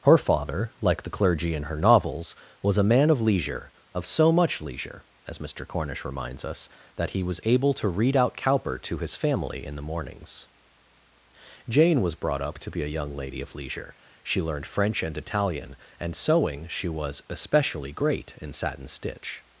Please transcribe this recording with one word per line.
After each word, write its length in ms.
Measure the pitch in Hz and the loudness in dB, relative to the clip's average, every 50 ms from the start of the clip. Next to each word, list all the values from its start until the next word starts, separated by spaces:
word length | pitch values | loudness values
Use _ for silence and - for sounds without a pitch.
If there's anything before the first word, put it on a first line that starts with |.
| - | 10
Her 140 | 139 160 | 8 8
father, 540 | 160 - - 85 76 73 73 69 87 113 110 - _ | 8 6 2 2 2 2 -2 -2 -2 -4 -4 -6 _
like 220 | 110 95 85 - - | 2 2 2 2 -2
the 80 | 87 | -10
clergy 420 | - - 104 92 87 76 85 85 80 | 0 2 4 4 4 2 0 -2 -2
in 100 | 76 73 | -2 -2
her 160 | 71 78 76 | -4 -2 2
novels, 560 | 85 107 120 104 - 80 67 76 82 - - - - - - _ - | 6 8 8 6 6 2 -6 -6 -8 -10 -12 -16 -20 -20 -16 _ 0
was 140 | 101 98 | 2 4
a 60 | 101 98 | 4 4
man 280 | 104 117 131 147 156 | 6 6 6 6 4
of 100 | 156 123 | 4 4
leisure 500 | 113 110 104 90 73 71 65 60 58 - _ _ _ _ - | 4 2 2 2 0 -2 -6 -8 -10 -12 _ _ _ _ -8
of 140 | 90 - | -6 -4
so 240 | - - - 156 165 | -2 2 4 6 6
much 280 | 165 170 175 - - - | 6 4 2 2 0 -4
leisure, 440 | 80 71 62 67 - - - - - _ _ _ _ | -6 -8 -6 -8 -8 -10 -10 -16 -18 _ _ _ _
as 120 | - - - | -12 -8 -8
Mister 240 | 78 71 - - 67 | -8 -8 -8 -10 -10
Cornish 400 | - - 87 78 73 67 - - | -4 -2 -2 -2 -2 -4 -6 -8
reminds 400 | 69 67 67 62 62 64 69 - | -6 -6 -6 -8 -8 -8 -8 -8
us, 260 | 71 82 - - - - - - - _ | -8 -8 -8 -10 -14 -16 -20 -20 -16 _
that 160 | - 85 - | -4 -4 -2
he 100 | - 98 | -2 -2
was 180 | 90 90 87 - - | -2 -2 -2 -2 2
able 280 | 113 123 123 135 143 135 | 2 2 4 4 2 0
to 120 | - - | 0 -2
read 300 | 101 85 92 113 131 135 | -2 0 2 0 2 4
out 180 | 135 127 - - | 2 2 2 -2
Cowper 440 | - - 135 139 135 - - 64 64 | -2 0 2 2 2 0 -4 -6 -6
to 180 | - - 85 | -4 -6 -4
his 180 | 76 82 78 - | -4 -4 -6 -4
family 480 | - - 151 139 98 78 - - 67 - | -2 -2 0 0 0 -2 -4 -6 -8 -8
in 120 | - 73 | -8 -8
the 60 | 71 | -6
mornings. 680 | 71 78 80 82 80 - - - 76 - - - - _ _ _ _ _ _ _ _ _ _ _ _ _ _ _ _ _ _ - - - - - - - | -6 -4 -4 -6 -6 -8 -12 -14 -14 -14 -14 -14 -16 _ _ _ _ _ _ _ _ _ _ _ _ _ _ _ _ _ _ -20 -20 -20 -20 -16 -10 0
Jane 320 | 113 143 160 175 165 131 | 4 6 6 6 6 4
was 140 | 98 87 78 | 4 2 0
brought 260 | - - 82 71 69 | 0 -2 -2 0 0
up 160 | 71 73 73 - | -2 -4 -6 -8
to 120 | - 107 | -12 -6
be 100 | 78 85 | -4 -4
a 140 | 73 76 76 | -4 -2 -2
young 200 | 78 73 73 71 | -2 -4 -4 -4
lady 260 | 71 67 69 69 65 | -6 -6 -6 -6 -8
of 120 | 67 - - | -8 -8 -10
leisure. 400 | 71 69 65 - - - 82 - _ _ - - _ _ | -10 -10 -8 -8 -10 -10 -14 -18 _ _ -20 -20 _ _
She 180 | - - 98 | -4 -2 -2
learned 240 | 82 80 76 71 71 | 0 0 -2 -4 -6
French 380 | - - - 101 107 110 - - | -4 0 2 2 2 2 0 -4
and 120 | 82 85 | -4 -4
Italian 600 | 80 71 - - 104 101 95 82 71 62 62 64 - - - - - | -6 -8 -2 0 0 0 0 0 -4 -8 -10 -16 -18 -20 -20 -10 -6
and 160 | 85 85 82 | -6 -4 -4
sewing: 500 | - - - 156 170 117 78 71 71 82 | -2 0 2 4 4 2 0 -2 -6 -8
she 220 | 82 - - - 87 | -8 -8 -4 -4 -4
was 320 | 80 78 76 71 71 - - - | -2 -2 -4 -4 -4 -8 -8 -8
"especially 640 | - - - - - 151 143 - - 151 139 - | -8 -8 -4 2 2 2 2 2 -4 -6 -8 -8
great 420 | - - 143 156 120 - - - - - | -4 -2 0 0 0 -2 -6 -12 -14 -12
in 120 | 82 73 69 | -10 -8 -6
satin 340 | - - 76 65 - 67 | -4 -4 -4 -6 -6 -10
stitch." 580 | - - - - - - - - - - - _ _ _ _ | -10 -10 -6 -6 -8 -8 -8 -12 -12 -14 -14 _ _ _ _